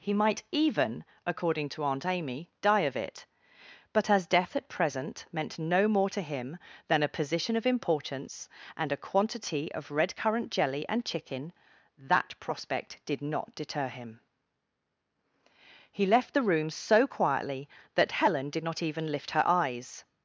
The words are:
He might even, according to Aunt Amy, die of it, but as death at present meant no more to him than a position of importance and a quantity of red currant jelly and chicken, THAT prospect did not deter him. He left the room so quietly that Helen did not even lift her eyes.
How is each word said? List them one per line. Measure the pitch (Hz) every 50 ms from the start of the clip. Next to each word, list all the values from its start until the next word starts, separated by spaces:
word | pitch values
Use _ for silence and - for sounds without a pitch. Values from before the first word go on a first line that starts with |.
He | - 202 202
might | 208 208 220 208 - - _
even, | - 294 311 311 208 156 131 110 120 147 - _ _ _ _
according | 175 170 - 180 165 160 156 147 143
to | - - 147
Aunt | 139 135 135 139
Amy, | 180 185 180 165 135 123 139 175 _ _ _
die | - 208 214 208 170 139
of | 120
it, | 123 95 - _ - - _ _ _ _ _ _ - - - - - _ _ _
but | 220 202 -
as | 208 196 175
death | _ - 175 180 - -
at | 277 -
present | _ - - 180 151 135 131 135 - - - - _
meant | - 160 151 - - -
no | 160 160 175 185 208
more | 220 214 196 190
to | 202 - 208
him | 170 143 151 131 120 131 160 - - - - - _
than | - 165 147 151
a | 143 -
position | - 151 139 160 170 - - 226
of | 226 214
importance | 254 254 240 - - 160 147 - - 135 135 165 - - - - _ - - - - -
and | - 160 143 143
a | - -
quantity | - - 196 208 220 - 226 - - 170 143 151 - -
of | - 147 -
red | 147 151 165 196 -
currant | - - 220 214 240 - -
jelly | - 202 156 135 135 143 156
and | - 202 240 233
chicken, | - - 156 - - 139 127 143 170 _ _ _ _ - _ _ _ _
THAT | _ 135 135 180 - - - - _
prospect | - - - - - _ 139 123 - _ - - _
did | - 147 135 143
not | 147 151 135 - - _
deter | - 151 - - 151 139
him. | 127 - 135 120 117 110 117 _ _ _ _ _ _ _ _ _ _ _ _ _ _ _ _ _ _ _ _ _ _ _ _ _ _ _ _ _ - - - - _
He | _ - 202
left | 185 214 247 233 - -
the | 285 247
room | 208 170 156 156 156
so | - - - - 220 220 269
quietly | 269 - - 190 156 139 - - 131 139 131 143 _ - - - _ _
that | - 165 -
Helen | - - 294 214 170 139 135 147
did | - 165
not | 160 165 160 -
even | 170 160 151 165 160 156
lift | 147 147 - -
her | - 160 -
eyes. | - - 180 160 135 123 120 127 - - - - _ _ _